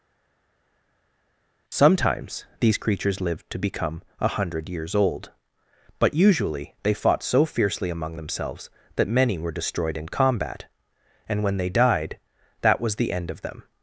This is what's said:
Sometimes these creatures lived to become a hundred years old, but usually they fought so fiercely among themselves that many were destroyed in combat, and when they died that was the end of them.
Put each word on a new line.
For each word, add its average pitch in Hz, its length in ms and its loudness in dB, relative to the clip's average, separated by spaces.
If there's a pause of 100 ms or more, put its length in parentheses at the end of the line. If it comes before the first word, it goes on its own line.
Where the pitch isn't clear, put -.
(1700)
Sometimes 90 760 2 (140)
these 110 180 4
creatures 101 420 0
lived 87 300 -4
to - 80 -6
become 87 440 -4 (180)
a 110 80 0
hundred 82 420 -4
years 85 240 -6
old, 92 360 0 (680)
but - 160 2
usually 110 680 2
they 104 120 2
fought - 280 2
so 139 220 4
fiercely 101 460 0
among 82 280 -4
themselves 78 540 -8 (260)
that 113 120 0
many 120 300 2
were 82 140 -4
destroyed 80 460 -2
in 80 100 -8
combat, 110 580 -2 (640)
and 104 140 0
when 98 160 0
they 92 120 -2
died 95 480 0 (440)
that 110 180 4
was 107 160 -2
the 117 160 -2
end 87 180 -4
of - 120 -10
them. - 220 -10 (180)